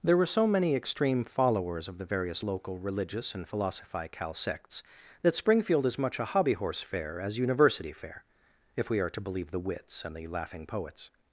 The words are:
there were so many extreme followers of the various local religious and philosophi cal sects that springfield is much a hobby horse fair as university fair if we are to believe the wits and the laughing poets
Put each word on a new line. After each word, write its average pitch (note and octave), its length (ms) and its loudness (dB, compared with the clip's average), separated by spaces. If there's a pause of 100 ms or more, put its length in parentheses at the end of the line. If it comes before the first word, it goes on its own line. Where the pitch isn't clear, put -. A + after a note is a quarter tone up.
there E3+ 140 6
were F3+ 80 6
so A3 220 4
many F#3 280 4
extreme C3 480 0
followers F#2 640 0
of F#2 120 -12
the F#2 60 -6
various F2+ 380 -2
local F#2+ 380 -4
religious G2 560 -4
and F2+ 100 -6
philosophi F#2 640 -4
cal D#2+ 240 -8
sects - 480 -6 (420)
that E3+ 120 6
springfield G#3 500 4
is B2 140 0
much C3 220 -2
a A#2 40 -2
hobby D3+ 280 2
horse F2 280 -2
fair E2+ 380 -6
as G2+ 180 -4
university B2+ 540 4
fair - 320 -14 (540)
if A#2 120 -2
we G#2+ 120 2
are F2 80 0
to - 100 -6
believe F#2 320 -4
the F#2+ 80 -2
wits - 460 -6
and D#2+ 100 -8
the E2 120 -10
laughing E2 380 -8
poets F2 440 -8 (240)